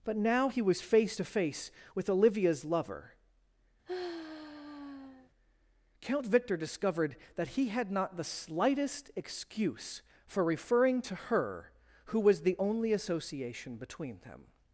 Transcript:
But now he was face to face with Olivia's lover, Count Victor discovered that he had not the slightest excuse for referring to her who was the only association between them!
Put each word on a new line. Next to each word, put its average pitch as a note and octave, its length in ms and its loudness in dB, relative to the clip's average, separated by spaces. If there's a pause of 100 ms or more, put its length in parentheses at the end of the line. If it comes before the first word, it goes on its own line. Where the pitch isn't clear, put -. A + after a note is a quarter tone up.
But A3 140 -2
now A#3+ 320 4
he B3 140 0
was F#3 200 4
face A3 360 4
to F3+ 100 -4
face - 460 -2 (240)
with F#3+ 160 -2
Olivia's F#3+ 540 6
lover, D3+ 480 -4 (2750)
Count C4+ 280 -2
Victor G#3+ 280 4
discovered D#3 600 -2 (180)
that E3+ 160 -4
he C4 200 0
had G#3+ 200 -4
not F#3+ 280 -2
the D#3+ 60 -6
slightest B3+ 920 -2
excuse - 880 -6 (240)
for F#3+ 160 0
referring A#3+ 580 2
to G#3 160 -6
her G#2+ 560 -2 (360)
who A3+ 120 0
was G3 220 6
the F3+ 180 2
only A3 320 0
association C#3+ 840 -4
between B2 420 -10
them! C2+ 280 -18 (260)